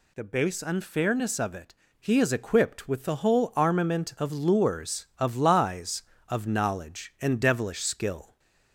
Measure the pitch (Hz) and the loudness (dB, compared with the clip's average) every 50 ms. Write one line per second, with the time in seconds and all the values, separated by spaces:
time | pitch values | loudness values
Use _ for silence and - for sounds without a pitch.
0 | _ _ _ - 113 98 - 127 143 185 180 - - 160 170 190 185 - - 156 | _ _ _ -14 -12 -4 -2 0 0 0 -2 -4 -6 -4 -4 -4 -6 -4 -2 0
1 | 160 196 240 254 262 214 - - 120 98 87 90 82 _ - _ _ _ _ _ | 0 2 0 0 -2 -2 -2 -4 -4 -4 -6 -12 -16 _ -20 _ _ _ _ _
2 | _ - 226 269 247 143 127 117 - - - 226 202 - - - - - 135 127 | _ 2 4 4 4 2 0 -4 -2 4 4 4 4 4 -2 -16 -6 -6 -6 -4
3 | - - 156 139 - 220 226 247 247 - - 151 151 165 175 180 175 165 165 170 | -2 -6 -4 0 2 2 4 4 2 0 2 2 2 4 4 2 2 0 0 -2
4 | 165 - - - 147 143 151 143 143 165 196 214 196 120 87 80 80 - - - | -4 -6 -6 -6 -6 -6 -4 -2 2 2 4 4 4 2 0 -2 -8 -8 -10 -10
5 | - _ _ - 131 131 117 123 143 160 180 185 131 95 90 90 85 - - - | -10 _ _ -4 -4 -2 0 2 2 4 4 4 2 0 -4 -8 -10 -10 -10 -10
6 | _ _ _ _ _ - 123 117 107 110 110 107 104 101 98 92 80 78 90 - | _ _ _ _ _ -6 -6 -4 -2 -2 0 2 2 0 0 -4 -8 -12 -14 -14
7 | - - _ _ 143 139 131 113 127 131 131 117 113 98 87 - - - - - | -16 -16 _ _ -2 0 0 2 2 2 2 2 -2 -6 -6 -6 -6 -6 -4 -4
8 | 117 104 90 80 - _ _ _ _ _ _ _ _ _ | -4 -4 -4 -6 -14 _ _ _ _ _ _ _ _ _